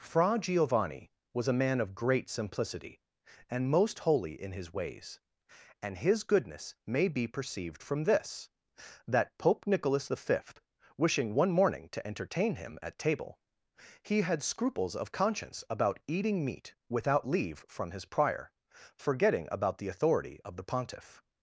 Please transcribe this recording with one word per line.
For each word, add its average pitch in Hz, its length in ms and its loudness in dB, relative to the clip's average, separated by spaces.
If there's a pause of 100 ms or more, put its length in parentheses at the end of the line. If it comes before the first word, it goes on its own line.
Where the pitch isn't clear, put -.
Fra 190 360 2
Giovanni 123 720 0 (200)
was 120 160 0
a 127 120 2
man 131 200 2
of 98 140 -2
great 123 340 0
simplicity, - 720 -6 (520)
and 127 180 -2
most 180 300 4
holy 107 340 2
in 95 180 -8
his 90 220 -8
ways; 78 460 -6 (600)
and 101 160 -6
his 180 280 2
goodness 117 500 0 (140)
may 139 200 2
be 127 200 -2
perceived 92 560 -6
from 147 220 -2
this, - 440 0 (580)
that, 117 300 2
Pope - 300 2
Nicholas 143 400 2
the 131 80 0
Fifth - 440 -2 (380)
wishing 131 380 2
one 175 160 4
morning 165 380 2
to - 180 -8
entertain 156 480 -2
him 87 260 -12
at - 160 -10
table, - 420 -2 (600)
he 208 200 2
had 165 200 0
scruples 113 540 -2
of - 160 -4
conscience - 580 -2
about 107 380 2
eating 185 360 0
meat 101 300 -6 (160)
without 127 380 2
leave 120 400 -2
from 87 240 -6
his 95 140 -10
Prior, - 480 -2 (440)
forgetting 131 540 2
about 98 280 -2
the 98 100 -4
authority 90 560 0
of 95 100 -10
the 95 80 -10
Pontiff. - 580 -8 (220)